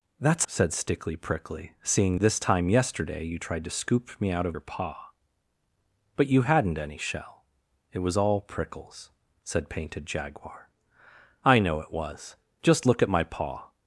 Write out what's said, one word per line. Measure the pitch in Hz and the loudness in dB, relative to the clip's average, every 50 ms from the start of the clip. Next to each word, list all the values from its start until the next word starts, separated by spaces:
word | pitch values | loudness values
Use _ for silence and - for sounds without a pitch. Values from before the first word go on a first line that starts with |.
| _ _ _ _ | _ _ _ _
'That's,' | 120 147 170 - - | 2 2 2 2 0
said | - - - 92 80 - | -4 2 0 0 2 0
Stickly | - - - 87 - - - 80 | -4 -2 -4 -4 -4 -4 -8 -8
Prickly, | 82 - - 82 78 _ - 85 78 - - _ _ | -8 -4 -4 -4 -4 _ -10 -10 -10 -10 -14 _ _
'seeing | _ - - - 101 92 92 90 | _ 0 2 4 4 4 4 4
this | 101 110 - - | 4 4 2 2
time | - - 98 90 87 87 | 2 2 2 4 4 4
yesterday | 101 127 127 - - - 82 78 78 78 80 | 4 4 2 2 -4 -6 -6 -6 -6 -8 -6
you | 82 82 80 | -6 -6 -8
tried | - - 90 82 78 | -6 -6 -6 -6 -6
to | 76 | -8
scoop | - - - - 120 123 - - - _ | -8 -8 -2 0 0 0 0 -4 -6 _
me | 104 95 | -2 0
out | 87 87 90 | 0 0 -2
of | 87 78 | -2 -4
your | 76 | -6
paw.' | _ - - - 90 80 73 - - - _ _ _ _ _ _ _ _ _ _ _ _ _ _ _ _ _ _ _ _ _ | _ -10 -8 -6 -6 -6 -8 -12 -16 -20 _ _ _ _ _ _ _ _ _ _ _ _ _ _ _ _ _ _ _ _ _
'But | - 143 | 0 2
you | 131 127 131 123 | 4 4 4 4
hadn't | 127 160 160 117 87 78 | 4 4 4 4 2 -2
any | 76 76 73 76 - | -2 -6 -8 -8 -10
shell. | - - - 78 - - - _ _ _ _ _ _ _ _ _ _ _ | -8 -8 -8 -8 -12 -14 -20 _ _ _ _ _ _ _ _ _ _ _
It | - 92 | -6 -2
was | 90 90 87 | -2 2 2
all | 101 101 104 104 101 | 2 2 2 2 0
prickles,' | - - - - 80 - - 67 69 - - - - _ _ _ _ _ _ _ _ | -2 -6 -6 -6 -6 -6 -8 -16 -16 -16 -18 -20 -20 _ _ _ _ _ _ _ _
said | - - 85 76 - | -2 -2 -2 -2 -2
Painted | - 82 78 76 - 78 73 | -8 -8 -8 -6 -10 -12 -10
Jaguar. | - - 78 73 71 71 - - 82 - - - _ _ _ _ _ _ _ - - - - - _ _ _ _ | -6 -6 -6 -6 -8 -12 -16 -16 -16 -16 -18 -20 _ _ _ _ _ _ _ -20 -20 -20 -20 -20 _ _ _ _
'I | 131 131 117 | 6 6 6
know | 101 87 78 78 | 6 4 0 -2
it | 78 - | -4 -6
was. | 82 80 78 76 76 - - - - _ _ _ _ _ | -6 -6 -6 -6 -8 -12 -16 -20 -20 _ _ _ _ _
Just | - 170 160 - - | 2 2 2 4 4
look | 127 117 - | 2 4 4
at | 120 104 | 2 2
my | 92 85 80 | 2 0 0
paw! | - - - 82 69 64 - - - _ _ _ | 0 -4 -6 -6 -6 -6 -10 -14 -18 _ _ _